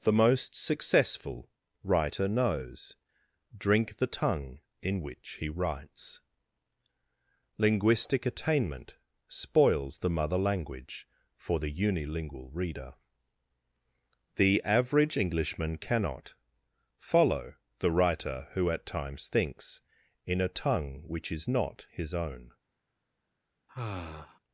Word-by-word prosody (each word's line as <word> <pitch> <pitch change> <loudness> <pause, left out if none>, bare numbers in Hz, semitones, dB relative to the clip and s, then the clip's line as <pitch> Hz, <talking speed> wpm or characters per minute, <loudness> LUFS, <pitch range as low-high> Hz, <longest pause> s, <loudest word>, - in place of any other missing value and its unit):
The 110 +1 +6
most 125 +2 +3
successful - - +3 0.4
writer 95 - +1
knows 105 - -2 0.6
drink 105 +2 +2
the - - +1
tongue 70 -1 -2 0.2
in 95 0 -2
which 70 -5 -10
he 75 - -2
writes. 75 -3 -4 1.4
Linguistic 110 +4 +4
attainment 125 - -1 0.3
spoils 70 +3 +3
the 90 - -1
mother 85 +1 0
language 90 -10 -3 0.3
for 85 -2 -2
the 75 0 -3
unilingual 75 -6 -3
reader. 85 -1 -5 1.4
The 95 +1 +5
average 125 +8 +3
Englishman 80 -3 -1
cannot" 100 - -2 0.6
follow" - - +2 0.2
the - - +2
writer 85 -6 +1
who 90 -2 +1
at 85 - -3
times 70 -1 -4
thinks - - -1 0.4
in 90 0 -1
a 95 -1 -1
tongue 70 0 -1
which 80 0 -6
is 80 -1 -5
not - - -2
his 80 -2 -6
own. 65 -8 -6
85 Hz, 100 wpm, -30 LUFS, 75-100 Hz, 1.4 s, The